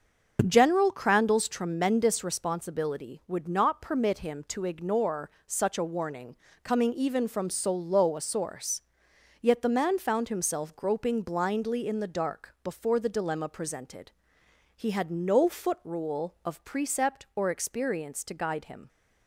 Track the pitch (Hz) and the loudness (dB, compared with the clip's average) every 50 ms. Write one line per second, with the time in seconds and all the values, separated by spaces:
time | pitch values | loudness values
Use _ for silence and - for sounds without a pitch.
0 | _ _ _ _ _ _ _ - - 185 - 233 247 302 349 381 392 392 - - | _ _ _ _ _ _ _ 2 2 6 8 8 8 8 6 4 4 4 2 0
1 | - 220 196 214 226 214 214 220 - - - - 185 170 170 165 175 190 220 233 | 2 4 4 4 6 4 2 2 2 -2 -6 -6 -4 -4 0 2 2 4 4 4
2 | 214 226 208 - - 180 - - - 170 165 170 - 185 156 156 156 151 143 139 | 4 4 2 2 -4 -6 -6 -4 -2 -4 -4 -4 -6 -6 -4 -2 -2 -2 -4 -6
3 | 139 117 135 - _ - 185 175 151 175 175 190 220 294 311 _ - - 320 262 | -8 -12 -14 -16 _ -4 -4 -4 -2 -2 0 2 2 2 2 _ -6 -2 0 2
4 | 233 208 185 - - 165 147 147 151 - - 208 185 180 170 156 170 180 208 233 | 2 2 0 0 -4 -8 -8 -8 -10 -8 -6 -4 -4 -4 -4 -4 -2 0 0 2
5 | 226 180 156 147 147 - _ _ _ _ - - 202 196 - - 170 165 165 175 | 2 0 -2 -4 -8 -12 _ _ _ _ -2 0 0 0 0 -2 -4 -2 -2 -4
6 | 160 156 143 123 123 120 - _ _ - - _ _ - 247 240 233 233 247 - | -4 -4 -6 -10 -14 -16 -18 _ _ -20 -20 _ _ 0 2 4 4 2 2 0
7 | 262 277 254 254 247 220 - 214 185 185 - - - 202 185 180 170 165 185 202 | -2 0 0 0 -2 0 -2 -2 -2 -2 -4 -2 -2 0 -2 -2 -2 2 4 4
8 | 185 165 151 156 - - - 220 175 - - - - - - - _ _ _ _ | 4 4 2 -2 -6 -4 -2 -2 -4 -4 -8 -10 -6 -6 -6 -6 _ _ _ _
9 | _ _ _ _ _ _ _ _ - 233 240 233 - 240 233 247 285 349 392 370 | _ _ _ _ _ _ _ _ 2 2 2 4 2 0 2 2 2 2 0 0
10 | - 247 220 226 233 - 220 185 175 - 170 151 151 156 _ - - 190 214 233 | 0 -2 -2 -2 -2 -4 -4 -4 -2 -4 -4 -4 -6 -8 _ -6 -2 -2 -2 0
11 | - 240 233 226 185 175 170 175 180 190 208 220 220 226 233 240 233 214 214 214 | 0 -2 -2 -2 -4 -2 -2 0 0 0 0 -2 -2 -2 -4 -2 -2 -2 -2 -2
12 | 208 190 151 175 160 156 - - - - _ _ _ 180 - - - 226 233 233 | -4 -4 -4 -4 -4 -4 -4 -8 -18 -20 _ _ _ -8 -8 -4 0 0 0 2
13 | 214 233 196 220 190 165 156 156 156 156 - - 165 151 151 131 127 - - 90 | 0 0 -2 0 -2 0 -2 -2 -4 -6 -6 -6 -6 -6 -6 -8 -10 -12 -16 -16
14 | 90 - _ _ _ _ _ _ _ _ _ _ _ _ _ _ - 220 196 202 | -16 -18 _ _ _ _ _ _ _ _ _ _ _ _ _ _ -4 -2 0 -2
15 | 180 156 170 170 180 185 196 247 320 349 - - - 359 349 - _ 165 170 170 | -2 -2 -2 -2 0 4 6 6 6 4 0 -2 -2 -2 -2 -2 _ -8 -6 -4
16 | 160 156 147 143 160 180 _ _ _ 170 160 - _ - - 277 285 277 - - | -4 -2 -2 -2 -4 -6 _ _ _ -8 -8 -8 _ -8 -4 -4 -4 -2 0 0
17 | 262 269 269 - - _ _ 208 196 185 165 - - - - 226 262 269 202 165 | 0 0 -2 -4 -20 _ _ -2 0 0 0 -2 -6 -6 -4 -4 -2 -2 -2 -4
18 | 151 143 139 - - - 190 160 175 160 156 156 - - 131 - 76 - _ _ | -6 -8 -10 -10 -10 -10 -6 -4 -2 -2 -2 -4 -6 -10 -16 -18 -18 -20 _ _
19 | _ _ _ _ _ | _ _ _ _ _